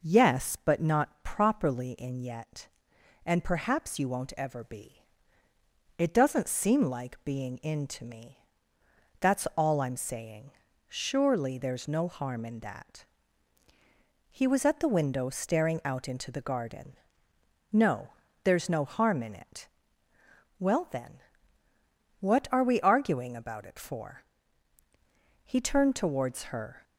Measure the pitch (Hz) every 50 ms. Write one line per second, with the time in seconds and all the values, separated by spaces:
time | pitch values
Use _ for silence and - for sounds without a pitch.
0 | - 156 170 226 254 180 127 131 - - - - _ 160 151 - - 156 156 151
1 | 147 - _ _ _ - - - 208 220 214 214 - 151 127 120 127 127 123 -
2 | 123 127 127 127 123 123 117 117 113 _ - - - _ _ _ _ _ _ _
3 | _ _ _ _ - 165 175 175 - - 180 151 - - 262 311 - - - -
4 | 143 127 127 127 127 - - - 135 131 - 123 110 _ 117 104 107 101 _ _
5 | _ _ _ _ _ _ _ _ _ _ _ _ _ _ _ _ _ _ _ -
6 | 170 165 - 233 262 294 - 285 180 - - - - 190 247 294 247 135 127 120
7 | 123 123 - - _ 147 139 139 131 127 127 - - 156 156 151 143 135 - -
8 | 117 120 120 113 117 127 139 _ _ _ _ _ _ _ _ _ _ _ _ _
9 | _ _ _ _ - 185 202 - - - - - 156 156 151 143 135 123 127 120
10 | - - 127 113 113 113 107 107 123 139 _ _ _ _ _ _ _ _ - -
11 | - - - 277 277 277 254 185 139 131 131 127 135 131 127 123 - - 147 160
12 | 170 175 - - 143 135 123 117 113 113 120 113 113 104 101 - - _ - -
13 | - _ _ _ _ _ _ _ _ _ _ _ _ - _ _ _ _ _ _
14 | _ _ _ _ _ _ _ - 262 262 269 262 - 285 294 - - 302 220 175
15 | 151 139 131 135 127 131 - - - - 170 160 160 160 165 156 - 143 131 127
16 | - 135 127 127 - - 120 143 - - 131 123 117 113 - - - 135 - _
17 | _ _ _ _ _ _ _ _ _ _ _ _ _ _ - 214 226 196 131 101
18 | 90 - - _ _ _ _ _ _ 196 180 175 - - 175 156 143 - - -
19 | 226 226 190 135 117 110 101 87 - _ - - - _ _ _ _ _ _ _
20 | _ _ _ _ _ _ - _ _ _ _ _ 185 185 220 320 359 - - 123
21 | 120 - - - _ _ _ _ _ _ _ _ _ _ _ _ _ _ _ _
22 | _ _ _ _ 190 190 220 277 - - - 254 262 247 247 - - 190 214 277
23 | 269 - 160 123 123 123 120 117 113 117 110 107 101 90 - - - - 131 113
24 | 107 101 113 - _ _ _ _ _ _ _ _ _ _ _ _ _ _ _ _
25 | _ _ _ _ _ _ _ _ _ - - 254 - - - 277 277 277 254 -
26 | - 165 139 135 131 127 123 - - - - 117 110 113 - - _ _ _